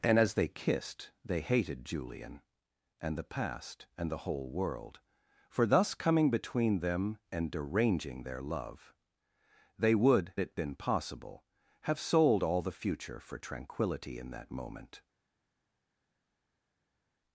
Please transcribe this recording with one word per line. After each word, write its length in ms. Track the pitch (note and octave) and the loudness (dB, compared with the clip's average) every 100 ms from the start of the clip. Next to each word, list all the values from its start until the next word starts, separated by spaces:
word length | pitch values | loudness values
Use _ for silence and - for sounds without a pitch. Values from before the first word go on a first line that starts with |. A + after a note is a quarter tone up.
And 140 | C3 A2+ | 6 6
as 160 | G#2+ | 6
they 140 | - E2 | 2 -2
kissed 640 | - - - - - - _ | 0 0 0 -2 -14 -18 _
they 180 | - F2 | -4 -4
hated 440 | D#2 B2 F2+ C2 | 2 0 0 -6
Julian, 560 | B1+ D#2+ B1 A1+ A1+ - _ _ _ _ _ _ | -6 -6 -6 -10 -12 -14 _ _ _ _ _ _
and 180 | D#2+ D#2 | -4 -4
the 60 | |
past, 640 | D2+ C3+ G2 A#1 - - - - | -6 -6 -4 -6 -12 -18 -18 -6
and 140 | E2+ | -6
the 80 | D#2 | -4
whole 300 | F#2 C#2+ C2 | -4 -6 -4
world, 500 | D#2 F#2 B1 A1 - _ _ _ _ _ | -4 -4 -4 -10 -18 _ _ _ _ _
for 160 | - | 0
thus 280 | A2+ D3 G#3 | 4 4 4
coming 360 | - E3+ D#3+ D3+ | 0 2 4 4
between 500 | A2 - B2 A2+ G2 | 2 -2 0 2 2
them 380 | F2 F2 G2+ G#2+ _ | 0 0 -2 -4 _
and 200 | E2+ E2 | -4 -2
deranging 720 | D#2+ C#2+ F#2 A#2+ F2 D2+ B1+ | -4 -2 0 2 0 -2 -10
their 180 | B1 B1+ | -8 -8
love. 520 | C#2 D#2+ A1+ - - _ _ _ _ _ _ _ _ - | -6 -6 -6 -14 -20 _ _ _ _ _ _ _ _ 0
They 180 | A2 | 4
would, 380 | A2 B2+ A#2+ F2 - | 6 6 6 2 -4
it 160 | F2+ - | -4 -2
been 200 | D#2 C#2 | -4 -4
possible, 680 | - G2+ - C#2 G#1 G1+ _ _ _ _ | 0 0 -2 -12 -12 -16 _ _ _ _
have 180 | - D3+ | -4 -4
sold 440 | - E3 D3+ G#2 | 2 6 6 6
all 180 | E2+ F2+ | 4 0
the 100 | F2 | -2
future 480 | - G2+ D#2+ - A1+ | -4 -4 -2 -6 -12
for 180 | - A#1 | -12 -12
tranquillity 800 | - B1+ C2+ - G#2 C#2+ - A#1+ | -10 -12 -10 -4 -2 -2 -8 -10
in 120 | B1+ | -10
that 220 | A1+ A1+ | -12 -10
moment. 500 | C2 A#1 A1 A1+ - _ _ _ _ _ _ _ _ _ _ _ _ _ _ _ _ _ _ _ _ _ _ _ | -8 -8 -12 -16 -20 _ _ _ _ _ _ _ _ _ _ _ _ _ _ _ _ _ _ _ _ _ _ _